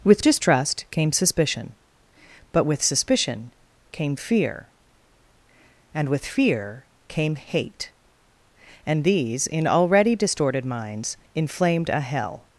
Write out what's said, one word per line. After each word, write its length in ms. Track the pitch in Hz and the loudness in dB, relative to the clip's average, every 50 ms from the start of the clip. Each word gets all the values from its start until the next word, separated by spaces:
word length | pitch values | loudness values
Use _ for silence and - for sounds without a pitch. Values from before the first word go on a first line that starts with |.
| - | 8
With 200 | 196 208 - | 6 6 6
distrust 640 | - 302 302 - - 185 147 127 135 - - - - _ | 6 2 2 4 4 4 4 4 2 -2 -4 -6 -10 _
came 200 | - 170 156 156 | -2 0 0 0
suspicion 600 | 147 - 185 - - - 156 - - 117 - - - _ _ _ _ _ _ _ _ _ - - - - - _ | 0 0 0 0 2 2 0 0 -2 -6 -8 -12 -16 _ _ _ _ _ _ _ _ _ -20 -20 -20 -20 -20 _
but 140 | - 165 - | 0 2 2
with 160 | 151 151 135 | 2 0 0
suspicion 720 | - - 143 - - - 262 240 - - 120 107 117 123 _ _ _ _ _ _ _ _ | -2 -2 -2 -2 0 0 0 0 0 -4 -6 -8 -10 -16 _ _ _ _ _ _ _ _
came 240 | - - 160 143 143 | -8 -6 -4 -4 -4
fear, 540 | - - - 233 220 160 110 - - - _ _ _ _ _ _ _ _ _ _ _ _ _ _ _ _ _ _ _ _ _ _ _ _ _ - | -6 -2 0 0 2 2 0 -4 -8 -16 _ _ _ _ _ _ _ _ _ _ _ _ _ _ _ _ _ _ _ _ _ _ _ _ _ -4
and 160 | 156 147 131 | -4 -2 -2
with 160 | 143 139 - | -2 -4 -4
fear 600 | - - 269 269 233 139 110 101 101 107 127 - _ _ _ _ | -4 -2 2 2 2 2 0 -4 -8 -12 -14 -20 _ _ _ _
came 280 | - - 165 156 156 156 | -8 -4 -2 -2 -2 -2
hate 560 | 139 - - - 160 113 - - - - - _ _ _ _ _ _ _ _ _ _ _ _ _ _ - - - - - 139 | -4 -8 -4 -2 -2 -2 -4 -10 -14 -16 -16 _ _ _ _ _ _ _ _ _ _ _ _ _ _ -20 -20 -20 -10 -4 -2
and 140 | 156 156 143 | -2 0 2
these, 420 | 180 202 175 127 113 117 135 - | 2 2 2 0 -2 -4 -4 -4
in 220 | - - 160 160 | -4 -2 -2 0
already 480 | 151 - 165 180 170 190 202 208 233 233 | 2 4 2 4 4 4 4 4 4 2
distorted 500 | 208 214 190 - - 151 135 131 135 127 | 0 0 -2 0 0 0 0 0 -2 -4
minds, 500 | 127 123 117 110 107 107 107 113 - - - _ _ _ | -4 -6 -6 -8 -8 -8 -8 -8 -10 -12 -12 _ _ _
inflamed 540 | 160 160 143 - - 185 170 170 165 165 - | -4 -4 -4 -2 0 0 2 2 0 0 0
a 100 | - 151 | -2 -2
hell. 460 | 139 123 147 135 107 87 - 127 - _ _ | -2 -2 -4 -4 -4 -6 -8 -12 -18 _ _